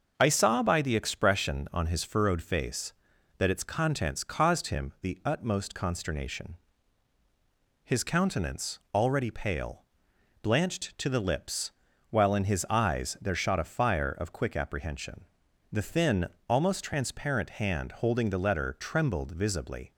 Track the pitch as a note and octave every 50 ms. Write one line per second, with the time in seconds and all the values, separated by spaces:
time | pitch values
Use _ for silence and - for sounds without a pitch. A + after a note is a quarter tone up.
0 | _ _ _ _ B2+ D3+ D3+ - G#3 G#3 A3+ B3 B3 A3 F3+ D#3 C#3+ C3+ A2+ G#2+
1 | - - - - - G2 G2 F#2+ - - C#2 C#2 C#2+ - - F2 E2+ E2 F2 D#2+
2 | - - - A2 G#2 G2+ F2+ E2 - - F#2+ D#2+ C2 A#1+ - - - - _ _
3 | _ _ _ _ _ _ _ _ G2 F#2 F#2+ - - - - - D#3+ D#3+ C#3+ -
4 | F#2 D2 C2+ - - - - - D#3 E3+ F3 - - - - C#2+ C2+ C#2 - _
5 | - F#2 E2+ - _ C#3 D#3 - - A#2 G2+ G2 G2 - - - - F2+ F2 -
6 | - - D#2+ C#2+ C2+ C2 - - - - E2+ - _ _ _ _ _ _ _ _
7 | _ _ _ _ _ _ _ _ _ _ _ _ _ _ _ _ _ - C3+ A#2+
8 | - - - E3+ F#3+ F#3+ - G#2+ F2 C#2 C2 - - - - - _ _ - G2+
9 | A2+ C3 C#3 C#3 B2+ A2 - - - G#2+ F2 C2+ B1 A#1 A1+ - _ _ _ _
10 | _ _ _ _ _ _ _ _ - G#2 A2+ C#3+ F3+ F#3 - - - - - -
11 | - D3 C3 B2 G2 F#2 D2+ - - - - - - - _ _ _ _ _ _
12 | _ _ - A2 G2+ G2 G2+ G2+ F#2+ G2 G#2 F2 - - G#2+ A2+ A2+ F#2+ C#2 B1+
13 | C2 - - - - G2 F2 - - - F#2+ E2+ D#2 - - - B2 A#2+ G2 D2+
14 | C#2+ C#2 - - E2 - - - B2+ G#2+ - D#2+ C#2+ - - D2 - E2 C#2+ -
15 | - - - - - _ _ _ _ _ _ _ _ _ - G#2 G2+ - - E3
16 | E3+ D#3 A2 F2+ E2+ - - _ _ - A#2 C3 E3 F#3+ F#3 - - - - D3
17 | B2 - - - - D3 C#3 A2+ E2+ - - - G#2+ G2 F2 C#2+ C2 B1+ - -
18 | - A#2 A#2 A#2+ A#2 G#2 F#2+ F#2 F2+ G#2 G2 D#2+ C2+ C2 - _ - - - D#3+
19 | D#3+ C3+ F#2+ D2+ C2+ C#2+ E2 E2 G2+ G#2+ F#2+ D#2+ B1+ - B1+ B1 C2 - _